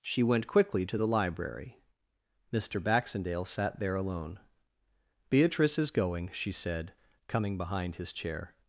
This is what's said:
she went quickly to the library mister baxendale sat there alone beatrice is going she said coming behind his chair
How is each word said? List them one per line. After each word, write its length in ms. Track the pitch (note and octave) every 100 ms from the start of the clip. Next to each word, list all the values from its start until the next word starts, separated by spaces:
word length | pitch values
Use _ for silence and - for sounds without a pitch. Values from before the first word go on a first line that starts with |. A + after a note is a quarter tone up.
she 220 | - -
went 240 | A#2 A#2+ A2
quickly 380 | G3+ G3 G2+ F#2
to 100 | A2
the 120 | A2
library 720 | A2+ F#2 E2 E2 A#1 B2 - _ _ _ _ _ _ _
mister 280 | A2+ - G2+
baxendale 680 | F2+ A#2 - G2+ F2 F2 F2+
sat 340 | - G2+ -
there 160 | G2 F#2+
alone 440 | F#2+ F2 D#2 F#2 _ _ _ _ _ _ _ _ _
beatrice 500 | C3 E3 - D3+ -
is 120 | D3+
going 400 | - F#2 F2 F2
she 200 | - G2+
said 420 | - F2 E2 E2+ _ _ _ -
coming 300 | A#2 G#2 F#2+
behind 380 | F2 G2 F2+ E2+
his 180 | F2
chair 420 | - E2+ D#2 - _